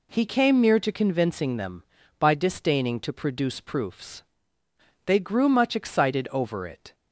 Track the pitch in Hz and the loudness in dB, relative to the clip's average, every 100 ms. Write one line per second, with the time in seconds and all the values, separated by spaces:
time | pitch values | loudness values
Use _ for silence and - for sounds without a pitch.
0 | _ - 233 247 269 262 226 220 214 - | _ -4 -2 2 4 4 6 4 2 0
1 | 208 170 175 - 139 120 95 90 _ _ | 0 2 0 0 -4 -2 -6 -10 _ _
2 | _ _ 151 151 185 - 170 143 123 120 | _ _ 2 2 -2 -2 0 0 0 -4
3 | - 131 151 127 135 - - 147 101 - | -6 -6 -6 -2 -4 -4 -8 -6 -6 -10
4 | - - _ _ _ _ _ _ _ _ | -20 -20 _ _ _ _ _ _ _ _
5 | - 196 180 220 285 254 233 220 - - | 0 0 2 2 4 4 2 -2 -4 0
6 | 139 135 131 135 120 104 87 - - _ | 0 0 -4 -4 -4 -6 -10 -12 -20 _
7 | _ | _